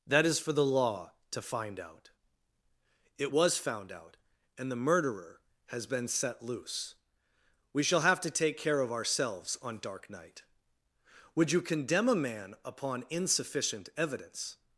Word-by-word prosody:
"That 150 +3 +7
is 165 -1 +4
for 155 -1 -2
the 145 -1 +4
law 130 -5 +1 0.2
to - - -4
find 105 -3 -6
out." - - -15 1.1
"It 140 0 -2
was 170 +4 +5
found 105 - -5
out, - - -16 0.4
and 130 0 -6
the 125 - -4
murderer 135 - +1 0.3
has 120 -3 -7
been 125 -2 -2
set 120 0 -1
loose. 120 0 -6 0.8
We 145 +2 +2
shall 170 +2 +5
have 185 +2 +6
to 165 -3 -2
take 155 -1 +2
care 150 -3 +1
of 125 -2 -1
ourselves 115 -2 0
on - - -8
dark - - -10
night." - - -17 0.9
"Would 160 -1 +4
you 175 +1 +4
condemn 165 - +2
a 250 - +6
man 110 - -4
upon 130 -2 -6
insufficient 170 +2 +1
evidence?" - - -4
140 Hz, 155 wpm, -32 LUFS, 120-165 Hz, 1.1 s, That